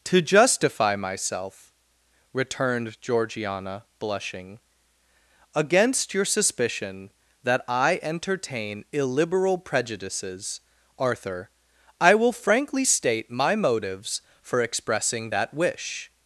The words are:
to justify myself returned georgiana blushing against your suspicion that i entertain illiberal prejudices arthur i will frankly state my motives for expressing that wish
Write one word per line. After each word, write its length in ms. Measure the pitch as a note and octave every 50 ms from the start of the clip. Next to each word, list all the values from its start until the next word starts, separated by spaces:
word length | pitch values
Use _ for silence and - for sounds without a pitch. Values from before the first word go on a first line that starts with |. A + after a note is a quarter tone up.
| _
to 160 | - F3+ F#3
justify 720 | D#3+ - F#3 G3+ A#3+ C4 - - - C#3 - - A2 G#2 G2+
myself 760 | G2+ F#2+ F#2 F#2+ F#2+ - - G#2 F#2 F#2+ G2 - - - - _ _ _ _ _ _ _ _ _ _ _ _ -
returned 680 | B2+ C3 - - - C3+ B2+ B2 A#2+ A#2 A2+ G#2+ _
georgiana 840 | - - A#2+ A#2 A2+ A2 - A2 G#2+ G2+ G2 F#2+ F#2+ F#2+ F#2+ G#2 - _ _ _
blushing 600 | A2 G#2+ G2+ G2 - - - F#2+ F#2 F#2 G2+ A2+ _ _ _ _ _ _ _ _ _ _ _ _ _ _ _ _ _ _ _
against 580 | D3 D#3 C3+ E3+ F3+ G#3+ B3+ C4 - - - -
your 120 | F#3+ G3+
suspicion 880 | - - A3 G3+ - - - A#2+ A2 - - G#2+ G2 F#2+ F#2+ F#2+ G2 _ _ _ _ _ _ -
that 200 | B2 B2 B2+ -
i 320 | - B2 B2 C3+ D#3 F#3 -
entertain 840 | - D#3 D#3+ E3+ - G3 F#3+ F#3 - - C3+ A#2 G#2+ G#2 G#2 G#2 - _
illiberal 680 | - D3 C#3 C3 B2+ C#3+ E3 E3+ F#3 F#3 F#3 F#3+ F#3
prejudices 1040 | F3+ F#3 - - C3 A#2 A2+ A2 F#2 F#2+ F#2+ - - - F#2+ F#2 F#2+ G#2+ - - - _ _ _ _ _ _ _
arthur 520 | - C3+ B2+ A#2 - - G2 F#2 F2+ F#2+ _ _ _ _ _ _ _ _ - _ _
i 160 | E3+ F3 G#3
will 160 | A3 A3+ B3
frankly 540 | A3+ - - G3+ G#3 B3+ C#4+ - - C4+ C4
state 460 | - - - - C3 A2+ A2+ - _
my 260 | A#2+ B2 C3+ D#3+ G3+
motives 680 | A3 F#3+ C#3 A#2+ A2 G2+ F#2+ F#2+ F#2+ A2 - - - _ _ _ _
for 200 | _ - - B2
expressing 680 | A#2 A#2 - - - - A2 G#2+ - - - A2+ A2+ A2
that 240 | G#2+ G2 A#2 - -
wish 580 | C#3+ F3 D#3+ - - - - - - - - _ _ _